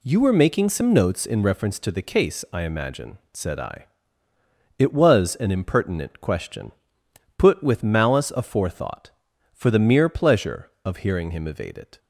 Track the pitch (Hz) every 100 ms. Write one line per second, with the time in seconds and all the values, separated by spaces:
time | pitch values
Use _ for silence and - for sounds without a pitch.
0 | 123 185 277 202 156 - 202 - 240 175
1 | 92 92 - 110 101 95 104 - - 95
2 | - 233 87 - - 87 82 80 67 -
3 | 58 - _ - 85 69 60 50 _ _
4 | _ _ _ _ _ _ _ _ 135 143
5 | 165 117 90 - 110 92 92 123 - 85
6 | 69 - - 87 - - 52 _ _ _
7 | _ _ _ - 190 - 147 113 110 110
8 | 113 135 143 - - 110 92 - - -
9 | - _ _ _ _ _ 127 107 110 135
10 | 160 - 165 110 76 55 - _ 95 90
11 | 98 92 85 82 80 73 50 50 - -